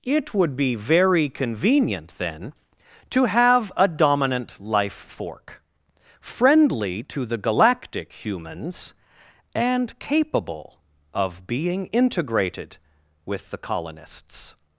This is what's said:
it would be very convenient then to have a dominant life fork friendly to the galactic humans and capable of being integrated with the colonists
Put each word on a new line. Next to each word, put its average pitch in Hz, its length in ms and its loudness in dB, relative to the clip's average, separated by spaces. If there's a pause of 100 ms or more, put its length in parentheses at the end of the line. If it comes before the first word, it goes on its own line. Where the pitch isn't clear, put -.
it 294 300 -2
would 170 220 2
be 127 200 0
very 160 540 2
convenient 120 880 -2
then 85 360 -6 (580)
to 262 140 4
have 233 520 2
a 190 100 6
dominant 143 720 0
life 101 340 0
fork - 680 -14 (600)
friendly 156 840 4
to 135 240 -6
the 113 120 -2
galactic 110 760 2
humans 92 840 -8 (600)
and 247 440 -2
capable 107 800 -4 (340)
of 92 340 -4
being 175 440 -4
integrated 113 840 0 (480)
with 98 260 -6
the 98 60 -8
colonists - 960 -10 (240)